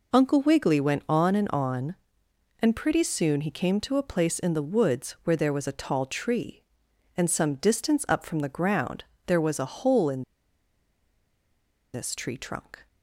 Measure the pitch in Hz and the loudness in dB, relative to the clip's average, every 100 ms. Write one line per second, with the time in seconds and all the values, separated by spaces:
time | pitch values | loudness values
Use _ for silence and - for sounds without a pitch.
0 | _ 254 262 285 285 320 180 147 139 143 | _ 4 6 4 4 4 4 4 2 0
1 | - 156 175 202 208 143 131 127 139 190 | 2 2 4 2 0 -2 -2 -2 -6 -10
2 | _ _ _ _ _ _ 226 226 302 320 | _ _ _ _ _ _ 0 2 0 0
3 | 330 - 160 147 151 - 180 202 - 269 | 0 0 0 0 -2 -2 0 0 0 -2
4 | 277 - 170 - 180 156 147 214 196 123 | -2 0 0 0 -2 -2 0 0 2 0
5 | - - - 165 147 143 139 - - 139 | -4 -8 -2 0 0 -2 -6 -8 -4 -2
6 | 135 - - 240 - - _ _ _ _ | -2 -6 -2 -4 -4 -14 _ _ _ _
7 | _ - 175 - 156 139 202 226 - 294 | _ -2 0 2 0 2 0 0 0 -2
8 | - 156 - 160 143 - 180 196 123 - | 0 -2 -2 -4 -4 -2 0 0 -2 -8
9 | - _ - 175 156 147 131 - 262 262 | -16 _ -2 0 0 -2 -8 -2 2 2
10 | 151 131 127 _ _ _ _ _ _ _ | 2 -2 -10 _ _ _ _ _ _ _
11 | _ _ _ _ _ _ _ _ _ 120 | _ _ _ _ _ _ _ _ _ -10
12 | - - - 117 - - _ - - _ | -8 -8 -8 -8 -10 -12 _ -20 -20 _